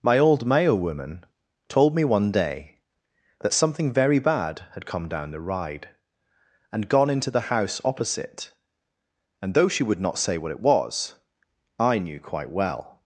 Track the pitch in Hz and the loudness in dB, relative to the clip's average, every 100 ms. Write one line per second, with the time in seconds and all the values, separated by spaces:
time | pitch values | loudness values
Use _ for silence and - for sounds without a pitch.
0 | 120 127 156 147 117 139 175 104 87 73 | 4 6 6 4 2 2 4 2 0 -4
1 | 69 87 - _ _ _ _ 135 151 160 | -8 -12 -18 _ _ _ _ 4 4 4
2 | 147 104 101 98 80 69 76 _ _ _ | 2 2 2 2 0 -4 -12 _ _ _
3 | _ _ _ _ 110 - 156 147 147 123 | _ _ _ _ -2 0 0 0 0 2
4 | 131 143 139 151 80 80 - - - 90 | 2 2 2 0 -4 -8 -14 -16 -8 -6
5 | 82 80 76 78 82 95 80 76 - _ | -4 -6 -6 -8 -6 -6 -6 -10 -16 _
6 | _ _ _ _ _ _ _ 110 104 139 | _ _ _ _ _ _ _ -8 2 2
7 | 139 139 127 120 - - 98 - - 131 | 4 0 0 -2 0 -2 -2 -2 -4 -2
8 | 117 - - - - _ _ _ _ _ | -6 -4 -8 -12 -18 _ _ _ _ _
9 | _ _ _ _ 98 95 185 - 113 92 | _ _ _ _ 0 2 2 0 0 0
10 | 95 - - 82 80 73 123 120 60 - | 0 -2 -4 -4 -4 -2 2 2 0 -8
11 | - - _ _ _ _ _ - 117 113 | -10 -14 _ _ _ _ _ -2 0 0
12 | 85 73 - 76 64 87 95 67 - - | -4 -10 -8 -8 -6 -2 -2 -4 -10 -20